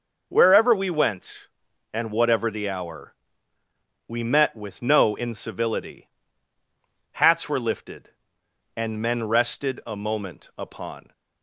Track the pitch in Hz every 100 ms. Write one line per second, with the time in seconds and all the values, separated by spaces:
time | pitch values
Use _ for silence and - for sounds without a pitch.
0 | _ _ _ 127 180 196 220 202 190 151
1 | 127 95 - - - _ _ _ _ 110
2 | 113 107 117 113 113 104 101 92 87 78
3 | 76 _ _ _ _ _ _ _ _ _
4 | - 120 117 147 151 113 101 - 120 147
5 | 113 107 120 110 113 98 113 104 85 69
6 | _ _ _ _ _ _ _ _ _ _
7 | _ - 156 170 - 139 117 101 - 78
8 | _ _ _ _ _ _ _ - 113 110
9 | 117 120 110 113 120 - 139 123 - 104
10 | 104 107 98 76 - - 98 - 87 71
11 | _ _ _ _